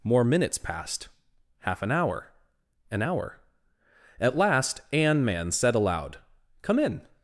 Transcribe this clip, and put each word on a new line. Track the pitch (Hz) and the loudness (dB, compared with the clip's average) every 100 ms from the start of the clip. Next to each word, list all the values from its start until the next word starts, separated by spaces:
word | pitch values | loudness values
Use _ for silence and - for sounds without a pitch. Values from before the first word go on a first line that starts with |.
More | 107 123 | 4 4
minutes | 120 165 160 - | 4 2 0 -4
passed, | - 80 - - - _ _ _ _ _ | -6 -8 -8 -10 -12 _ _ _ _ _
half | - 92 | -6 -4
an | 101 | -2
hour, | 156 147 85 - _ _ _ _ _ _ | -2 -2 -4 -12 _ _ _ _ _ _
an | 104 | -6
hour.... | 120 160 - - _ _ _ _ _ _ - - | -4 -4 -6 -14 _ _ _ _ _ _ -20 -2
At | 123 143 | 0 2
last, | 202 135 - - _ | 2 2 0 -8 _
an | 147 156 151 | 0 2 2
man | 123 87 85 | 2 -2 -4
said | - 123 | 0 2
aloud: | 113 101 82 71 - _ _ _ _ | 4 2 0 -6 -16 _ _ _ _
"Come | - 240 | -2 0
in." | 294 143 - _ | 0 -4 -12 _